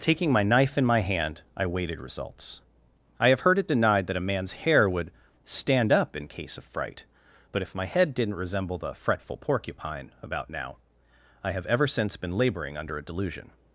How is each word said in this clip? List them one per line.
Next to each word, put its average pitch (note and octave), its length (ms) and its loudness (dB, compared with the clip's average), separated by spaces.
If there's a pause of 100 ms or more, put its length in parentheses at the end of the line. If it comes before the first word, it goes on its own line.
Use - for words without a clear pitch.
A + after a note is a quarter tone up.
Taking D#3+ 300 2
my A2 100 6
knife B2 380 4
in C3 60 4
my A#2 160 4
hand E2 420 -2 (120)
I F#2+ 120 -2
waited F2 320 -2
results. - 600 -8 (580)
I A#2 100 6
have C3 120 4
heard F#3 180 4
it F#3 100 -2
denied G#2+ 400 4
that F#2 100 -2
a F2+ 120 -2
man's F#2+ 240 -2 (100)
hair C3+ 260 6
would F2 220 -2 (340)
"stand B2 480 2
up" E3+ 240 2
in D2 120 -8
case - 280 -8
of - 80 -14
fright, - 420 -8 (440)
but G2 120 -2
if - 120 -10
my F#2+ 120 -4
head F3 260 0
didn't G#2+ 220 -2
resemble F2+ 420 -4
the D2+ 160 -6
"fretful - 460 -4
porcupine" D#2 720 -6 (100)
about D2+ 280 -8
now, C2+ 260 -8 (680)
I F#2+ 100 -2
have F2+ 120 -4
ever B2 220 2
since A2 320 -2
been F2+ 180 -4
laboring E2+ 400 -2
under D#2 220 -6
a D2 60 -8
delusion. E2 480 -6 (220)